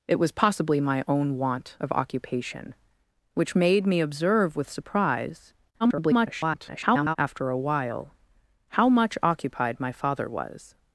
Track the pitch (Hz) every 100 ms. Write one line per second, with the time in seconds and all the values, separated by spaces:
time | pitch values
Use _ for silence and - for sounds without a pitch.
0 | - 175 165 - 214 202 156 147 139 135
1 | 135 143 143 131 131 127 - - 139 -
2 | 131 131 - 127 - - - - _ _
3 | _ _ _ - 165 180 175 196 196 175
4 | 151 147 170 220 180 147 139 - - 202
5 | 180 120 127 165 - _ _ _ 233 214
6 | 160 233 226 - 160 156 - - - 247
7 | 156 160 143 - 131 127 139 147 123 113
8 | - _ _ _ _ _ _ - 247 247
9 | 226 - 170 165 131 - 120 - 127 -
10 | 139 139 - 104 60 - - _ _